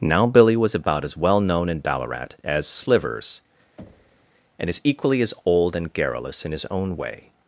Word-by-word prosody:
Now 80 +8 +4
Billy 120 -2 +7
was 115 -1 +1
about 75 -1 -1
as - - -8
well 100 +2 +3
known 85 -3 0
in 80 -2 -3
Ballarat 65 -3 -5
as 75 0 -1
Slivers, - - 0 1.2
and 85 - -4
is 85 - -2
equally 140 -2 +1
as 115 - +1
old 85 0 +3
and 85 -2 -6
garrulous - - -3
in 80 - -7
his 80 - -5
own 95 -2 -4
way. 75 - -10
85 Hz, 175 wpm, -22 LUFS, 80-110 Hz, 1.2 s, Billy